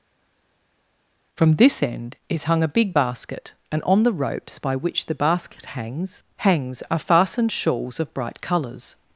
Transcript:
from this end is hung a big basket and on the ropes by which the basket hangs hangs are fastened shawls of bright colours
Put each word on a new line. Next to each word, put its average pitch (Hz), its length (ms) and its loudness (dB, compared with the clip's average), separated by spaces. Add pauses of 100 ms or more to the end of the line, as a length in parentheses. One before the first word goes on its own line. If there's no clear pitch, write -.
(1400)
from 160 200 6
this 240 260 6
end 120 360 -6 (100)
is 160 160 -4
hung 165 180 2
a 160 60 2
big 202 260 0
basket - 640 -2 (180)
and 156 120 -2
on 196 180 4
the 226 120 2
ropes - 440 -4
by 135 220 -2
which - 300 -4
the 156 60 -4
basket 160 520 -2
hangs 135 580 -8 (140)
hangs 139 520 0
are 165 80 0
fastened 190 540 2
shawls 123 480 -2
of 156 160 -4
bright 120 260 -6
colours 131 560 -4 (180)